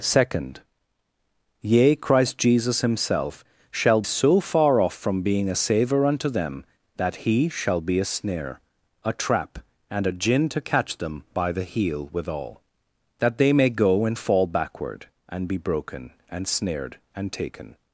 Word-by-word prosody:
Second, 65 -1 +1 1.0
Yea 120 +7 +6
Christ 130 -4 +2
Jesus 120 0 +3
himself 115 -3 -1 0.3
shall 110 -2 +3
so 145 - +4
far 155 -5 +4
off - - +1
from 95 -3 -3
being 100 0 0
a 90 - -3
savour 125 +8 +2
unto 145 0 0
them, 80 - -5 0.3
that 90 +4 -4
he 120 +8 +3
shall 90 - -1
be 90 +3 -1
a 95 - 0
snare, 80 -10 -4 0.5
a - - -1
trap - - -2 0.3
and 100 -1 -3
a 95 - +1
gin 120 - +1
to 150 - -3
catch 145 - -1
them 75 -4 -8
by 90 -1 -1
the 95 +1 -4
heel 90 -7 -3
withal; 85 -4 -7 0.6
that 120 -1 +1
they 140 0 +5
may 135 -2 +6
go 110 -3 +3
and 115 +1 -2
fall 95 -1 +2
backward, 85 - -5 0.2
and 90 0 -6
be 95 +1 -3
broken, 65 -5 -6 0.2
and 90 +2 -7
snared, - - -2 0.2
and 100 -1 -6
taken.' - - -9
100 Hz, 155 wpm, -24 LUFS, 90-125 Hz, 1.0 s, Yea